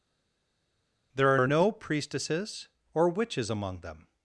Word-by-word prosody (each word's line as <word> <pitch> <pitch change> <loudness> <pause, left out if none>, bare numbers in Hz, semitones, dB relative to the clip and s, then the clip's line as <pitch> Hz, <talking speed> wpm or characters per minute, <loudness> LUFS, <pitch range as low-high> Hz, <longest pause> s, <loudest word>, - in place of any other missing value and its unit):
There 135 0 +4
are 135 -1 +6
are 125 0 +4
no 165 - +4
priestesses 155 +1 -5 0.2
or 165 +2 +4
witches 175 - -2
among 100 -5 -6
them. 85 -1 -16
140 Hz, 125 wpm, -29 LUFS, 115-170 Hz, 0.2 s, are